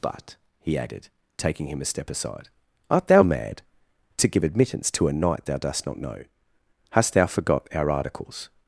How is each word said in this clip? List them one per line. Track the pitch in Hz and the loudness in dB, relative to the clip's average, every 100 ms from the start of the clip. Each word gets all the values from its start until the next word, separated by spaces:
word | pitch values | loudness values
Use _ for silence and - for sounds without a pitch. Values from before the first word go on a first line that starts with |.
But," | - 50 - - _ _ | -6 -8 -18 -20 _ _
he | - 73 | -4 -2
added, | 58 50 - _ _ - | -4 -10 -16 _ _ -4
taking | 82 78 71 | -4 -4 -6
him | 71 | -6
a | |
step | 69 - 69 | -6 -6 -8
aside, | 71 62 50 - _ _ _ _ | -8 -8 -10 -18 _ _ _ _
"art | 165 - | 0 6
thou | 98 | 6
mad? | 92 69 52 - _ _ _ _ _ - | 6 2 -4 -12 _ _ _ _ _ -2
to | - | 2
give | 98 | 2
admittance | 80 101 131 - - | 2 2 2 0 -6
to | - 80 | 0 0
a | |
knight | 73 87 - | 2 0 0
thou | - 69 | -4 -4
dost | 71 - | -4 -6
not | - 50 | -8 -10
know? | 67 50 - _ _ _ _ _ _ | -10 -12 -16 _ _ _ _ _ _
Hast | 113 - | 2 4
thou | 95 | 4
forgot | 90 - 82 69 - | 4 0 0 0 0
our | 80 73 | -2 0
articles?" | 71 67 - - - - _ | 0 -4 -10 -14 -14 -16 _